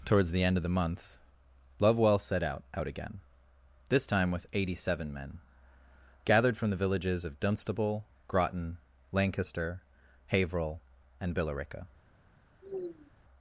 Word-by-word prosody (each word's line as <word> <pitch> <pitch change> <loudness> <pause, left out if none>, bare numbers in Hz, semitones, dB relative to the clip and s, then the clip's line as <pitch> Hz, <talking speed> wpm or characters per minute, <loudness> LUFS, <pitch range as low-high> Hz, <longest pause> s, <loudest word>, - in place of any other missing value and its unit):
Towards 100 -5 +5
the 90 +1 +2
end 90 0 +4
of 90 - -1
the 90 - -2
month 90 -1 -2 0.6
Lovewell 105 -1 +6
set 90 -3 -1
out 75 -4 -3
out - - -4
again, 105 -2 -9 0.7
this 135 +1 +6
time 95 -3 +2
with 90 0 -4
eighty 95 -3 0
seven 85 -4 0
men, 70 -1 -11 0.9
gathered 115 +2 +6
from 110 -2 0
the 100 - 0
villages 95 -2 0
of 75 -3 -9
Dunstable, 105 +1 -1 0.2
Groton, 90 -2 -1 0.3
Lancaster, 95 -2 -1 0.5
Haverhill, 85 -4 0 0.4
and 85 -2 -4
Billerica. 75 -4 -4
90 Hz, 125 wpm, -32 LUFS, 85-100 Hz, 0.9 s, Lovewell